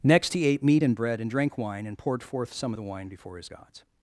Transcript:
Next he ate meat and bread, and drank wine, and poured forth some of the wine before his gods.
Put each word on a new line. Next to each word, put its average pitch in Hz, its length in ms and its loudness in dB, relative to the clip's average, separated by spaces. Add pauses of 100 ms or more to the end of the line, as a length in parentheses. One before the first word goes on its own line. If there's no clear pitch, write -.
Next 160 300 6
he 175 120 0
ate 143 180 2
meat 147 200 6
and 127 140 4
bread, 117 240 -2
and 113 100 -6
drank 139 300 -2
wine, 104 260 -6
and 104 140 -10
poured 127 240 -4
forth 127 300 -6
some 123 200 -6
of 110 60 -6
the 110 60 -10
wine 95 260 -10
before 90 300 -16
his 85 100 -16
gods. - 380 -20 (180)